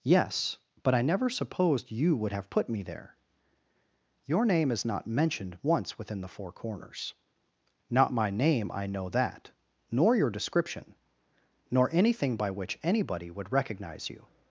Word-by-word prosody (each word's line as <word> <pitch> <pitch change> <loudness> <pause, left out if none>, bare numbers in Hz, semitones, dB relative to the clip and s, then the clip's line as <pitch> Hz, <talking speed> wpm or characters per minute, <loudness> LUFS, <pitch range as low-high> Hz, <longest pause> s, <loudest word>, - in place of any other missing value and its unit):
'Yes, - - +3 0.3
but 130 - +4
I 120 - +4
never 190 - +2
supposed 180 - 0
you 155 +9 +3
would 110 -5 -2
have 100 0 -5
put - - 0
me 110 -4 -3
there.' - - -12 1.1
'Your 175 +11 +2
name 165 - +4
is 115 -3 -1
not 115 -4 -3
mentioned 115 - -1
once 165 +2 +1
within 105 -3 -7
the 95 - -8
four 90 +1 -11
corners.' 105 0 -8 0.8
'Not 130 +2 +5
my 110 -3 +2
name 115 +1 +2
I 100 0 -4
know 95 -2 -4
that.' - - -1 0.4
'Nor - - +5
your - - +4
description, - - -2 0.7
nor 125 0 +4
anything 175 - +3
by 105 -2 0
which 95 -1 -5
anybody 160 - 0
would 100 +4 -9
recognize 135 -7 -2
you. - - -15
115 Hz, 155 wpm, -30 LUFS, 100-155 Hz, 1.1 s, Not